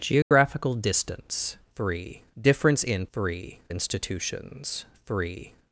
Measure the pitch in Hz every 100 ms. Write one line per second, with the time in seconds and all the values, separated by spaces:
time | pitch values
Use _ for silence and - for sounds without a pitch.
0 | - 139 - 139 139 147 135 120 104 -
1 | - 90 - - - - _ - 101 87
2 | 92 - _ - 120 139 160 139 123 98
3 | 92 - 95 85 - - _ 87 - 120
4 | - 95 - - - - - - - _
5 | - 104 85 92 - _ _